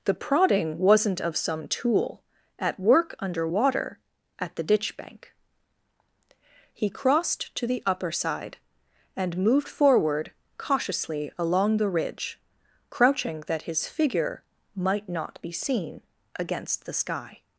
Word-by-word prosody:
The - - +3
prodding 200 - +2
wasn't 205 0 +5
of 170 -2 -2
some 160 -1 -2
tool 250 - 0 0.3
at - - -2
work 255 - +5
under 175 -5 -2
water, 250 +11 0 0.4
at - - -6
the - - -3
ditch 210 0 +1
bank. - - -16 1.4
He 210 -3 -1
crossed 280 - +1
to 240 - -2
the 250 -1 -2
upper 185 -3 0
side, - - -3 0.6
and 185 -2 -2
moved 250 +10 +3
forward 155 - +3 0.2
cautiously 165 - -2
along 185 +5 +2
the 210 -2 +1
ridge, 170 -3 -3 0.5
crouching 245 - +2
that 160 -1 -2
his 160 -1 -1
figure 315 - -1 0.3
might 195 +1 -1
not 165 -3 -5
be 170 - -8
seen 200 - -3 0.4
against - - -3
the - - -8
sky. - - -4
195 Hz, 130 wpm, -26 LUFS, 170-255 Hz, 1.4 s, wasn't